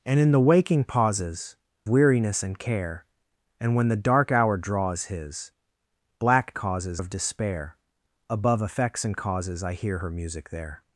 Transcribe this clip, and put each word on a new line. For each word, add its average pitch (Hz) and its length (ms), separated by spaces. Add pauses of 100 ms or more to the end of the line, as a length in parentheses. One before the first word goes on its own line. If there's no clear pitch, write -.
And 135 160
in 151 120
the 143 80
waking 156 460
pauses 98 680 (340)
Weariness 120 540
and 95 160
care, 90 460 (540)
And 117 160
when 120 140
the 113 80
dark 127 340
hour 113 260
draws 95 480
his 76 460 (680)
Black 123 360
causes 92 480
of 90 140
despair, 90 680 (520)
Above 113 320
effects 113 420
and 107 120
causes 92 480
I 90 100
hear 92 260
her 85 120
music 82 400
there. 78 340 (120)